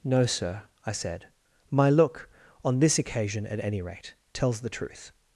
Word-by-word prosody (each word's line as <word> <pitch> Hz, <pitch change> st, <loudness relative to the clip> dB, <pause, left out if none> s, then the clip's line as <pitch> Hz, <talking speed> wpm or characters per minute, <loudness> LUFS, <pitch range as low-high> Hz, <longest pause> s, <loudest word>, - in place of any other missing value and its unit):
"No, 130 Hz, -2 st, +4 dB
sir," 105 Hz, -3 st, -2 dB, 0.2 s
I 110 Hz, -, -4 dB
said. 105 Hz, -1 st, -6 dB, 0.4 s
"My 140 Hz, 0 st, +5 dB
look, 150 Hz, 0 st, +4 dB, 0.3 s
on 130 Hz, -1 st, +1 dB
this 155 Hz, +1 st, +6 dB
occasion 110 Hz, -7 st, -3 dB
at 105 Hz, -1 st, -6 dB
any 105 Hz, -2 st, -3 dB
rate, 90 Hz, -1 st, -12 dB, 0.2 s
tells 120 Hz, -4 st, -1 dB
the 115 Hz, -, -5 dB
truth." -, -, -10 dB
120 Hz, 170 wpm, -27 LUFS, 105-135 Hz, 0.4 s, this